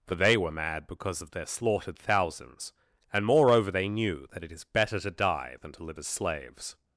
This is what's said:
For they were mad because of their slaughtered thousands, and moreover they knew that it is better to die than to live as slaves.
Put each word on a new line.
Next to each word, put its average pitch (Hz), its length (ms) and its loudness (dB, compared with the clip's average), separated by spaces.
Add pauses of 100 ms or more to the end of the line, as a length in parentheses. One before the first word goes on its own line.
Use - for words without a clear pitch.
For 92 100 -4
they 101 220 6
were 85 140 0
mad 78 360 -6
because - 340 -6
of 80 100 -14
their 82 140 -8
slaughtered 101 520 -2
thousands, 82 800 -2 (380)
and 104 140 0
moreover 117 460 6
they 95 180 0
knew 101 420 -2
that 85 120 -10
it 82 80 -12
is 82 140 -16
better 107 340 0
to 98 120 -4
die 73 500 -2
than 76 120 -14
to - 100 -14
live 80 160 -10
as 73 100 -10
slaves. 73 720 -6 (180)